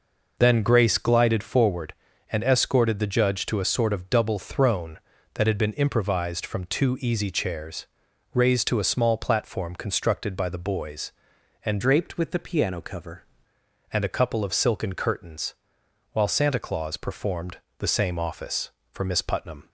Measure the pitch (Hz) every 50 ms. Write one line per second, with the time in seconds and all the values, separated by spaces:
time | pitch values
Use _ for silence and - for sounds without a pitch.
0 | _ _ _ _ _ _ _ _ 120 123 120 113 101 113 120 120 120 110 - -
1 | - 117 120 117 120 117 113 107 - - - 131 117 104 90 87 80 - - _
2 | _ _ _ _ _ _ - 107 107 131 131 - - - - 127 117 113 107 101
3 | 107 101 - 113 107 98 101 - - - 113 101 92 - - - 117 110 104 92
4 | 90 - - 120 113 107 107 98 - - - - 135 123 107 90 82 80 78 -
5 | _ _ _ _ _ _ _ - 110 110 107 101 107 107 104 - 143 143 - 120
6 | 95 98 95 90 87 87 87 - - - - 98 90 - - - 143 127 127 -
7 | 123 120 117 101 104 98 - - - 95 85 78 78 80 80 - - _ _ _
8 | _ _ _ _ _ _ - 123 123 127 127 120 - - 127 110 98 - - 123
9 | 117 117 113 107 - - 117 107 - - - 104 90 85 90 - - 98 - -
10 | - 117 104 - - 104 95 90 95 90 87 87 87 101 95 87 78 78 76 73
11 | - - _ _ _ _ _ _ _ _ _ _ _ 110 104 101 107 131 135 160
12 | 170 - - - 165 - - 170 - - - 160 117 95 92 85 - - - 87
13 | 80 85 85 - _ _ _ _ _ _ _ _ _ _ _ _ _ _ - 107
14 | 101 - - - 131 - - 113 104 95 - - - 127 110 - - 98 95 -
15 | - 117 104 - - 85 80 - - - - _ _ _ _ _ _ _ _ _
16 | _ _ _ 110 107 101 - - 147 147 127 117 - - 98 82 80 78 82 -
17 | - 120 - - - 104 90 85 87 90 - - _ _ _ _ 104 92 - -
18 | 104 90 85 85 82 82 - - - - - - - - _ _ _ _ _ -
19 | 98 95 90 - - - 101 90 - 85 78 73 - _